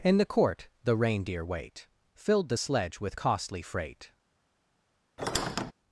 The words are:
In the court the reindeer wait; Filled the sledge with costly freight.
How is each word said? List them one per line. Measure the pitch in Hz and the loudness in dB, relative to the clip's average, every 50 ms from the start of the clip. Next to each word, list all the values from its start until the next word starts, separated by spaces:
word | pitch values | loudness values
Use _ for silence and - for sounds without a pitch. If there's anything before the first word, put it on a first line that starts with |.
| - | 4
In | 185 185 | 4 4
the | 196 202 | 4 4
court | _ - 233 180 107 85 - - - _ _ - | _ 4 4 4 4 2 -4 -12 -20 _ _ 0
the | 123 117 | 2 2
reindeer | 110 117 113 110 101 95 95 90 85 82 | 4 4 2 2 0 -2 -2 -4 -6 -4
wait; | 85 90 82 - - _ - - _ _ _ _ _ _ | -4 -6 -6 -6 -12 _ -20 -20 _ _ _ _ _ _
Filled | - - - 214 208 180 123 | -6 0 2 2 2 2 0
the | 120 | -2
sledge | 110 - - 139 120 95 85 - - | -2 0 0 0 0 0 -2 -6 -6
with | 104 95 - | -6 -6 -6
costly | - - 135 110 95 - - 101 90 | 0 0 2 2 2 -2 -8 -8 -10
freight. | 85 - - 95 80 71 60 _ - - _ _ _ _ _ _ _ _ _ _ _ _ _ _ _ _ _ _ _ _ _ - - - - - - - - - - - _ _ _ _ | -10 -6 -6 -6 -6 -6 -10 _ -20 -20 _ _ _ _ _ _ _ _ _ _ _ _ _ _ _ _ _ _ _ _ _ -8 -6 -4 -2 -2 -4 -4 -6 -6 -8 -8 _ _ _ _